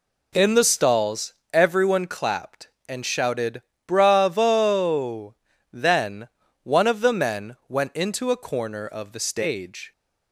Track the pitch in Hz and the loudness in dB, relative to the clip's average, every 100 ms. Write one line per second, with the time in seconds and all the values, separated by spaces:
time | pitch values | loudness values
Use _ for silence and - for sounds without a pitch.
0 | _ _ _ - 202 226 233 - 139 117 | _ _ _ 2 4 4 2 2 2 2
1 | 107 110 - _ _ 160 175 180 190 190 | 0 -4 -12 _ _ 2 4 2 2 0
2 | 180 - 117 95 - _ - _ - 131 | -2 -4 -4 -4 -8 _ -20 _ -12 -10
3 | 120 - 123 120 117 117 _ _ - 185 | -6 -2 -2 -2 -4 -6 _ _ -2 4
4 | 196 196 190 175 226 220 214 196 180 151 | 6 6 4 2 2 4 2 2 0 0
5 | 127 113 104 _ _ _ _ 123 156 175 | -2 -8 -12 _ _ _ _ -2 0 2
6 | 107 101 117 _ _ _ 123 151 214 214 | -2 -8 -18 _ _ _ 0 2 2 2
7 | 247 214 127 104 104 123 _ 135 135 - | 0 0 -2 -2 -10 -18 _ -4 -4 -4
8 | 196 202 254 247 - 131 113 107 107 110 | -6 -4 -4 -4 -4 -6 -6 -8 -10 -12
9 | 104 110 - - 160 107 90 - - _ | -12 -8 -6 -4 -4 -4 -10 -16 -18 _
10 | _ _ _ | _ _ _